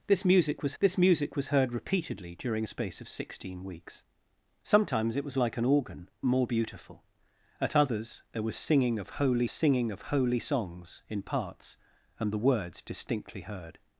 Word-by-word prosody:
This 200 -1 +4
music 180 -6 +4
was 140 - -1
this 195 -1 +3
music 175 -5 +4
was 140 - -1
heard 135 -4 +3
repeatedly 120 - -3
during 110 +1 -2
a - - -1
space - - -4
of - - -11
sixteen 95 0 -7
weeks: 90 -3 -11 0.6
sometimes 115 - +3
it 140 - -1
was 140 -1 -7
like 125 -2 +1
an 115 - 0
organ, 135 -9 +1 0.2
more 130 0 +3
beautiful; 115 -5 -4 0.6
at - - 0
others 120 -7 +1
there 110 - -3
was 110 - -2
singing 125 -7 +3
of 100 - -9
holy 125 -4 +1
singing 130 -7 +2
of 105 - -9
holy 125 -4 +1
songs, 90 - -4
in 105 -2 -4
parts, - - -5 0.4
and 105 -2 -1
the 105 - -1
words 110 -8 +1
distinctly - - -5
heard. 90 -6 -10
120 Hz, 170 wpm, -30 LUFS, 105-145 Hz, 0.6 s, This